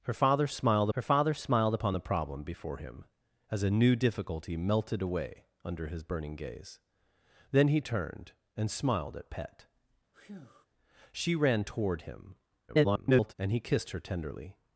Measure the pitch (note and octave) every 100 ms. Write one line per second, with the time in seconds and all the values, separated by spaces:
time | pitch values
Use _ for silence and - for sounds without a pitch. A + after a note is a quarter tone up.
0 | - A#2 C3+ C#3 D3 - B2 G#2+ G#2 B2
1 | - C#3+ D3 D3+ - A#2+ A2 A2 G#2 F#2
2 | - F2 D2 C#2+ D2+ E2 E2 C2+ C2+ A#1+
3 | - _ _ _ _ G#2 G2 G#2 B2 A#2+
4 | A#2+ G#2 F#2+ D#2+ - E2 F2+ G#2+ G#2+ G#2
5 | F#2 F2 B1+ - _ _ F2 E2+ D#2+ E2+
6 | D#2 E2+ D2+ D2+ C#2+ - - - _ _
7 | _ _ _ _ _ C3+ D3 D3+ - A2
8 | D#2 - - _ _ - A2 - C#3 G2+
9 | C#2+ C#2+ - - - - _ _ _ _
10 | _ _ - G3 B2+ _ _ _ _ _
11 | - - - E3 D3 A2 G2+ - G2+ E2+
12 | - G#1+ F#2 - _ _ _ D3+ C#3+ G2+
13 | F#2 C3 G#2+ - G2 A#2 - - - F2+
14 | - F2+ D2+ A#1 D#2+ - _